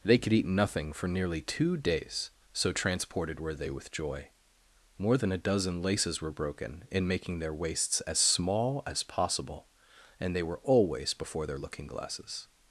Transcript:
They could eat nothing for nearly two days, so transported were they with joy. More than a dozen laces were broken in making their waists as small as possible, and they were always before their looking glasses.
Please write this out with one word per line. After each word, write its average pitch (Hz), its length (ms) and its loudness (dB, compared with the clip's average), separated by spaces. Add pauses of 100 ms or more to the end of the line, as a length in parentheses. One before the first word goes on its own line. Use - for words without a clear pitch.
They 117 140 8
could 110 160 4
eat 107 140 4
nothing 90 460 2
for - 140 -4
nearly 90 340 0
two 170 360 0
days, - 540 -2 (220)
so - 180 0
transported 85 680 -2
were 80 140 -4
they 73 160 -4
with 67 220 -8
joy. 69 380 -6 (680)
More 107 180 4
than 113 160 2
a 92 60 0
dozen 92 460 0
laces 95 380 0
were 78 100 -4
broken 76 580 -6
in 92 180 0
making 90 300 -2
their 80 160 -4
waists 78 480 -2
as - 180 -2
small 110 680 2
as - 160 -4
possible, - 640 -2 (520)
and 90 160 -2
they 90 80 2
were 82 220 -4
always 87 480 4
before - 340 -4
their 71 140 -4
looking 73 300 -8
glasses. - 600 -8 (240)